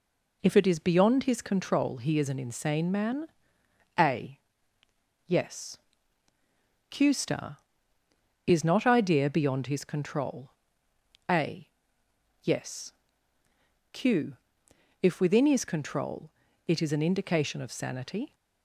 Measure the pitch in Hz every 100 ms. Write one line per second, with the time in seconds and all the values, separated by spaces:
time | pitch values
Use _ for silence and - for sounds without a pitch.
0 | _ _ _ _ 190 202 190 165 180 170
1 | 208 262 262 240 - 196 - 165 135 131
2 | 127 151 139 135 123 117 156 151 170 202
3 | 214 269 320 _ _ _ _ _ _ -
4 | 156 117 - 139 _ _ _ _ _ _
5 | _ _ _ 175 - - - - _ _
6 | _ _ _ _ _ _ _ _ _ -
7 | 285 262 - - - 147 _ _ _ _
8 | _ _ _ _ - 170 160 190 247 240
9 | 185 151 143 160 143 131 127 143 - 151
10 | 139 156 127 - 135 _ _ _ _ _
11 | _ _ - 175 139 185 - _ _ _
12 | _ _ _ _ - 139 - - - _
13 | _ _ _ _ _ _ _ _ _ -
14 | 254 190 131 131 _ _ _ _ _ _
15 | 185 - 180 214 285 269 - 160 135 143
16 | 131 - 160 _ _ _ - 160 156 147
17 | 160 190 - 170 143 147 131 - 131 127
18 | 127 196 302 _ _ _